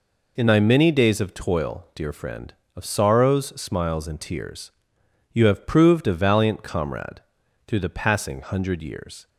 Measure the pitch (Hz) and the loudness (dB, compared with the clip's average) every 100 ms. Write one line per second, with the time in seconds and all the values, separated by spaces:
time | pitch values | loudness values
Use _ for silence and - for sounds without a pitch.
0 | _ _ _ - 117 107 107 131 165 143 | _ _ _ -2 2 4 6 6 4 4
1 | 113 104 95 - - 85 65 - - - | 2 2 -4 -6 -2 -2 -2 -8 -16 -10
2 | 76 - 67 58 58 _ _ - - - | -10 -8 -10 -10 -14 _ _ -16 -8 0
3 | 104 117 131 139 135 - - 92 85 80 | 2 4 4 0 -4 -14 -6 -4 -2 -4
4 | 78 78 - 78 50 - - _ _ _ | -6 -12 -8 -8 -10 -14 -20 _ _ _
5 | _ _ _ 117 110 95 - 160 165 170 | _ _ _ 2 4 2 0 4 6 4
6 | 117 82 98 104 110 98 - 87 73 60 | 0 0 2 2 2 -2 -8 -6 -6 -8
7 | 50 - _ _ _ _ - 107 87 - | -12 -16 _ _ _ _ -6 -4 -4 -4
8 | 110 104 - 67 - 95 95 87 78 50 | -2 -2 -4 -12 -8 -6 -4 -6 -8 -12
9 | - - _ | -16 -20 _